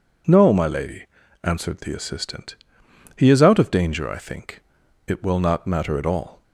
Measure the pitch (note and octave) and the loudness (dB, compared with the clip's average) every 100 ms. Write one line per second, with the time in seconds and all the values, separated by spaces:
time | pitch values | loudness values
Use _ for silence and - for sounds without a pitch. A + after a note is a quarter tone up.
0 | _ _ - F#3 G3 F#2+ D#2+ C#2 C#2 - | _ _ 4 6 6 4 0 -4 -8 -14
1 | - _ _ _ F2+ E2 - D#2+ - D2+ | -20 _ _ _ -6 -4 -6 -10 -10 -10
2 | - - - - - - _ _ _ _ | -10 -12 -12 -14 -18 -20 _ _ _ _
3 | - - C3 C3+ D#3 G#3+ A#2+ F#2 E2+ D#2+ | -20 2 4 6 6 4 2 0 -2 -4
4 | B1+ G#1+ - C2+ - - _ _ _ _ | -8 -10 -12 -16 -16 -20 _ _ _ _
5 | - F#2 F#2+ F2+ F2 E2 - E2+ D#2 C#2+ | -8 -6 -2 0 0 -2 -4 -4 -4 -4
6 | D#2 F2 - - _ | -2 -4 -8 -20 _